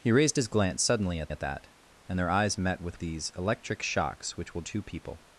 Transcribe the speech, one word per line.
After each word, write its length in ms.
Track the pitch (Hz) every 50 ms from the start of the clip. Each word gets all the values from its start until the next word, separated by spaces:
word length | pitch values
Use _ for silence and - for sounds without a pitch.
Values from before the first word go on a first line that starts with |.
| -
He 80 | 120
raised 240 | 113 131 156 143 -
his 120 | 147 120
glance 360 | - - 107 101 92 87 - -
suddenly 360 | - 123 110 101 90 87 80
at 100 | 76 -
at 100 | 76 -
that, 300 | - 69 69 - - - - - - - - - - -
and 100 | 95 90
their 100 | 90 82
eyes 300 | 90 98 107 104 - -
met 220 | 92 92 90 -
with 200 | 85 87 - -
these 340 | 90 82 80 78 76 - -
electric 460 | - 90 104 117 - - - 110 - -
shocks 540 | - - 101 82 69 - - - - -
which 180 | - 85 - -
will 80 | 87
two 200 | 80 - - 107
people. 400 | - - - 80 - - 69 - - - -